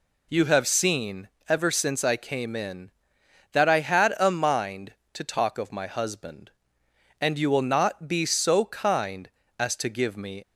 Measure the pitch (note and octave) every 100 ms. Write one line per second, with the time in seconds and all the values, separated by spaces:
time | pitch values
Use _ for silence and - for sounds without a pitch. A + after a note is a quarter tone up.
0 | _ _ _ D#3+ D3+ D3 B2 - F#3 D3+
1 | G#2+ F#2+ G2+ _ - D#3+ E3+ - D3 C3+
2 | C3 A#2+ - C3 A#2 A2+ G2+ F#2 F#2 _
3 | _ _ _ _ _ C#3+ D3+ D#3+ C#3+ F3
4 | G#3+ - F#3+ F3 D3+ C3 G2 F#2+ G2 _
5 | _ - D3+ - A2 - G2+ G2+ F#2+ -
6 | A2+ G2+ E2+ D2+ - _ _ _ _ _
7 | _ _ D3+ D3 D3 C#3 C3 C#3 F#3 -
8 | D#3 E3+ D#3+ - - F3 A3 - G#3 E3
9 | G2 F#2+ F#2 _ _ - A#2+ - B2 A2
10 | A#2+ G2+ G2+ G2 -